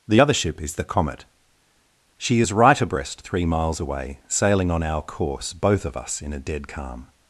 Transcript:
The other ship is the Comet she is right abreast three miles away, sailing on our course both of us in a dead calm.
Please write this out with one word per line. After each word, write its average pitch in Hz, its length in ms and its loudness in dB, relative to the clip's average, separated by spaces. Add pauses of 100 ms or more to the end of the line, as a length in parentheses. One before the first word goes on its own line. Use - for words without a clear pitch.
The 110 140 8
other 143 140 6
ship 82 280 -2
is 73 140 -8
the - 100 -6
Comet - 400 -2 (920)
she 117 240 2
is 110 140 2
right 120 280 6
abreast - 400 -4
three 90 240 -2
miles 80 340 0
away, 69 480 -6
sailing 98 440 2
on 82 100 0
our 78 220 -2
course - 500 -6
both 101 320 0
of 71 100 -6
us - 240 -8
in 71 140 -8
a 73 60 -6
dead 71 280 -8
calm. 64 420 -12 (220)